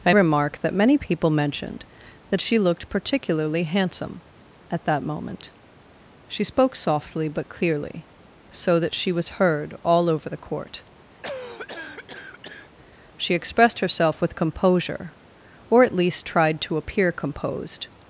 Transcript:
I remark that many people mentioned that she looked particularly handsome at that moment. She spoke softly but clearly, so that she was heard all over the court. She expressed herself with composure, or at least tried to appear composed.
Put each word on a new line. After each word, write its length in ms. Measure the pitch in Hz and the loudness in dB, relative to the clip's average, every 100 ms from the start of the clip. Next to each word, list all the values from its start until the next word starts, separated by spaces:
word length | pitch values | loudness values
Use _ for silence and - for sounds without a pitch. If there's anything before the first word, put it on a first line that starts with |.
I 80 | 180 | 6
remark 500 | 202 170 147 147 - | 6 6 4 0 -2
that 120 | 160 | -2
many 240 | 185 226 285 | 2 4 4
people 320 | - 170 165 | 2 0 2
mentioned 560 | 151 147 - - - - - - - - | 2 0 -2 -10 -12 -16 -20 -20 -20 -4
that 120 | 196 | -4
she 160 | - 226 | 2 4
looked 320 | 185 170 - | 4 0 -4
particularly 760 | 196 - 269 - 160 156 160 | -4 -2 -2 0 0 0 -2
handsome 580 | 165 196 185 - 139 - - - - - - | 0 0 0 -2 -8 -12 -20 -20 -20 -20 -8
at 140 | 170 - | -4 -2
that 200 | 147 151 | -2 -2
moment. 460 | 156 - 180 - - - - - - - - - | -6 -8 -12 -16 -20 -20 -20 -20 -20 -20 -20 -12
She 180 | - | -6
spoke 320 | 208 - 262 - | -2 2 2 2
softly 520 | - 147 - 160 156 | 0 -2 -2 -6 -4
but 200 | 160 143 | -4 -10
clearly, 580 | - 175 151 - 170 - - - - - | -2 0 0 -4 -12 -16 -20 -20 -20 -8
so 300 | - - 170 | -2 2 2
that 160 | 165 - | 2 -2
she 160 | 196 | -2
was 260 | 170 165 - | -2 -4 0
heard 380 | 185 147 151 - | 2 2 -4 -6
all 260 | 175 170 175 | 2 4 4
over 200 | 156 165 | 0 -4
the 80 | 165 | -12
court. 440 | - 147 - - - - - - - 523 494 466 - 339 311 - - - - - - - - - - - - - | -8 -8 -8 -14 -16 -20 -20 -14 -12 -10 -12 -14 -14 -14 -14 -16 -16 -18 -16 -18 -18 -18 -20 -20 -20 -20 -20 -8
She 160 | - | -2
expressed 460 | 175 - - 233 - | -2 0 4 4 4
herself 420 | 185 - 165 - | -2 2 2 2
with 140 | 175 - | -4 0
composure, 760 | 160 - 185 180 - - 170 - - - - - - | -4 2 2 4 0 -8 -12 -16 -20 -20 -20 -20 2
or 140 | 233 | 4
at 120 | 254 180 | 4 4
least 320 | 175 - | 2 0
tried 340 | - 175 160 160 | 0 2 2 0
to 160 | - 156 | -4 -4
appear 340 | - - 180 | -2 0 0
composed. 760 | - 143 - - - 143 - - - | 0 -6 -4 -6 -6 -6 -8 -8 -16